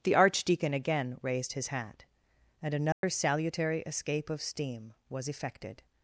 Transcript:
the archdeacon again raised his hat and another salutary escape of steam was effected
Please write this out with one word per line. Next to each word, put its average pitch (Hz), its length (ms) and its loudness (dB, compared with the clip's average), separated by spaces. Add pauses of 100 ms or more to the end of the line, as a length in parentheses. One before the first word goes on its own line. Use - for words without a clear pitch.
the 175 120 4
archdeacon 170 580 4
again 135 480 0
raised 127 320 -2
his 131 140 -4
hat 120 400 -6 (560)
and 147 120 0
another 156 360 2
salutary 160 760 0
escape 151 440 -4
of 151 120 -4
steam 113 520 -6 (160)
was 131 180 -6
effected - 540 -8 (220)